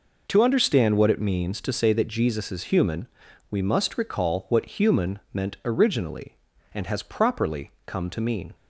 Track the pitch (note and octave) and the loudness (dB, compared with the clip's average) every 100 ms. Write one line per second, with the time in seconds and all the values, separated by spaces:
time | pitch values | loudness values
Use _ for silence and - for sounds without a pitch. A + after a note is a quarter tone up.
0 | _ _ - G3+ B3 C4 - C#3+ A2 G#2 | _ _ 2 4 4 2 2 4 4 4
1 | G#2+ G2 G2+ F#2 F2 G2+ - - A2+ G#2+ | 4 4 0 0 -2 -4 -6 0 2 2
2 | F2+ G#2+ A#2+ G#2+ - F2+ - F#3 G2+ D#2+ | 0 0 0 0 -6 -8 0 2 2 -2
3 | A#2+ _ - - _ G2+ F#2+ D3 - - | -8 _ -20 -20 _ -2 0 0 -2 -6
4 | A3 - F2 F2+ - A#2 - - G#3+ B2+ | -6 -2 -2 -2 0 0 0 0 2 2
5 | F2+ G2+ _ G2+ G2 - A#2+ A#2 A3 C3 | 0 -6 _ -4 -4 -4 -6 0 2 0
6 | E2 C2 - _ _ _ _ G#2 F2+ G#2 | -6 -8 -14 _ _ _ _ -8 -4 -6
7 | - - A#3 B3 F2+ D2+ C#2+ _ - F#2 | -6 0 0 0 -4 -4 -10 _ -8 -6
8 | F2 - A2+ G#2+ E2+ - | -4 -4 -4 -4 -8 -16